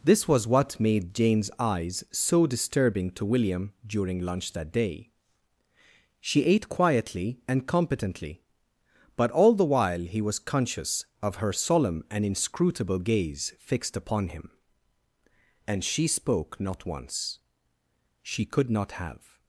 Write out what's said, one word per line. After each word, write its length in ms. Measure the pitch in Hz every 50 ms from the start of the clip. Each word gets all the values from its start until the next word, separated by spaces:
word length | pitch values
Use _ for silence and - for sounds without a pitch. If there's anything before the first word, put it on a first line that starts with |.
| -
This 240 | 147 214 - -
was 200 | - 151 123 104
what 320 | 110 123 135 139 - - -
made 340 | 110 110 110 107 90 87 95
Jane's 380 | - 113 113 110 107 104 - - -
eyes 440 | 123 110 101 87 82 87 90 - - _
so 360 | - - - - 170 170 165
disturbing 640 | 151 123 113 - - - 147 131 120 98 98 92 92
to 140 | - - 104
William 480 | 101 120 127 117 95 90 90 95 101 _ _ -
during 340 | 107 104 104 98 92 92 90
lunch 340 | 90 90 90 90 - - -
that 180 | 85 80 80
day. 400 | - 120 117 95 78 - - _ _ _ _ _ _ _ _ _ _ _ _ _ _ _ _ _ _ _ _ _ _ _
She 240 | - - - 147 127
ate 260 | 160 190 214 - -
quietly 720 | - - 175 170 143 117 - - - 90 90 110 127 - _
and 200 | - 131 135 131
competently, 760 | - - 175 175 - 135 - - 95 85 - 87 73 - - _ _ _ _ _ _ _ _ _ _ _ _ _ _ _
but 140 | - 120 120
all 240 | - 151 196 226 240
the 120 | 196 190
while 360 | 147 139 127 107 92 87 87
he 200 | 87 87 98 110
was 180 | 104 104 98 -
conscious 680 | _ - - 139 123 - - - 78 - - - - _ _ _
of 140 | - 104 92
her 180 | - 110 104 92
solemn 500 | - - - 165 170 139 98 82 80 - _
and 160 | 104 104 104
inscrutable 720 | 101 98 - - - - - 175 180 - - 113 92 95
gaze 560 | 92 87 117 113 107 90 78 71 71 - - - _
fixed 360 | - - 135 120 - - -
upon 340 | 117 - - 110 104 101 87
him; 200 | 80 80 - - _ _ _ _ _ _ _ _ _ _ _ _ _ _ _ _ _ _ _ _ _ _ _
and 160 | - 101 95 82
she 240 | - - - 160
spoke 540 | 156 - - - - 95 87 76 _ - -
not 240 | 98 95 92 - -
once. 540 | 92 80 67 65 71 - - - - - _ _ _ _ _ _ _ _ _ _ _ _ _ _ _ _ _ _
She 220 | - - - 107
could 240 | - - 151 135 120
not 220 | 110 107 101 -
have 440 | - - 90 80 60 - - - _ _ _